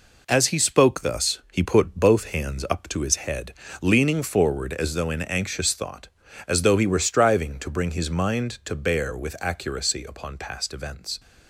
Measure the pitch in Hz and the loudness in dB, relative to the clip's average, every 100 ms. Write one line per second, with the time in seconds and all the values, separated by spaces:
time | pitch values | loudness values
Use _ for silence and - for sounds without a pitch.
0 | _ _ - 131 - 160 - - 135 - | _ _ 0 2 2 0 2 6 6 4
1 | 69 58 - - _ - 87 113 - - | -4 -2 -4 -4 _ -2 4 4 4 4
2 | 98 113 - 82 69 67 - - - 82 | 4 4 2 -6 -6 -6 -4 -6 -4 -6
3 | 69 - - 67 62 - - - 92 113 | -2 -2 -2 -6 -8 -18 -18 -4 2 4
4 | 143 156 139 104 80 69 65 - 78 82 | 4 0 0 2 2 2 -6 -4 -4 -2
5 | 82 78 - 90 98 - 85 - - 71 | -2 -4 -4 -4 -4 -2 -2 -2 -8 -10
6 | - _ _ - - 87 101 101 107 92 | -20 _ _ -16 -2 2 4 4 4 2
7 | - - 113 104 76 69 - 76 87 80 | 2 4 4 4 0 -8 -6 -4 -2 -2
8 | 78 82 95 117 120 - - 78 78 82 | -2 -2 0 -2 -4 -8 -10 -4 0 0
9 | 67 64 76 - 87 85 - 65 - - | -2 -6 -8 -6 -6 -4 -6 -4 -4 -4
10 | 62 - 71 67 - - - 71 71 65 | -8 -12 -12 -12 -12 -10 -10 -8 -10 -12
11 | - - _ _ | -12 -12 _ _